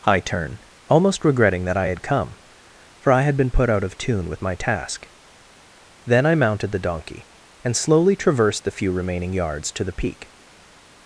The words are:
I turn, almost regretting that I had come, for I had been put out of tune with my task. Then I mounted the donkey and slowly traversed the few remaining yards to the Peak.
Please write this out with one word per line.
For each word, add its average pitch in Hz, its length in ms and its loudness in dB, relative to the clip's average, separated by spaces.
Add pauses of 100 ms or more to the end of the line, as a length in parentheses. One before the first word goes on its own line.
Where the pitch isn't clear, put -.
I 98 160 4
turn, 82 400 -6 (300)
almost 185 360 2
regretting 104 420 2
that 92 100 -2
I 95 120 0
had 90 140 -4
come, 113 340 -4 (640)
for 139 140 2
I 127 100 4
had 143 140 0
been 131 140 2
put 120 200 4
out 101 140 2
of 92 140 -8
tune 95 300 -2
with 80 140 -8
my 92 140 -4
task. - 540 -6 (960)
Then 120 200 4
I 165 100 4
mounted 107 360 0
the 98 80 -2
donkey 85 480 -8 (360)
and 120 120 -2
slowly 170 400 4
traversed 117 480 0
the 98 80 -4
few 95 200 -2
remaining 90 420 -4
yards 78 380 -4
to - 120 -6
the 92 80 -6
Peak. - 400 -8 (760)